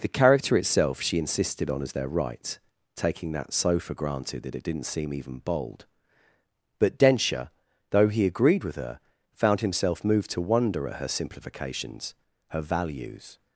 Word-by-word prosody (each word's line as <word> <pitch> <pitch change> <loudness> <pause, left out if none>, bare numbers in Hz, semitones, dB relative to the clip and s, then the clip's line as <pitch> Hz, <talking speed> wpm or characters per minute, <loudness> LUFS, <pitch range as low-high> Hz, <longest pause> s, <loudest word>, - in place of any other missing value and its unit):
The - - -1
character 135 0 +6
itself - - +2
she 85 - +1
insisted 75 - -1
on 70 +1 -2
as 65 - -6
their 65 -1 -4
right, - - -4 0.4
taking 80 -2 -3
that 75 -4 -6
so 85 0 +3
for 85 - -7
granted 70 -4 -5
that - - -8
it 60 - -8
didn't 80 -6 -5
seem 75 -3 -4
even 65 -2 -8
bold; - - -5 0.9
but - - +3
Densher, 115 - +4 0.4
though 105 +1 +7
he 105 -1 +1
agreed 95 - +4
with - - -6
her, 65 0 -8 0.3
found 105 -3 +2
himself 90 -4 0
moved 105 -1 +2
to 90 - -2
wonder 105 -6 +1
at - - -8
her - - -6
simplifications, 65 -1 -6 0.3
her 80 - -4
values. 80 -4 -6
85 Hz, 165 wpm, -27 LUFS, 70-105 Hz, 0.9 s, though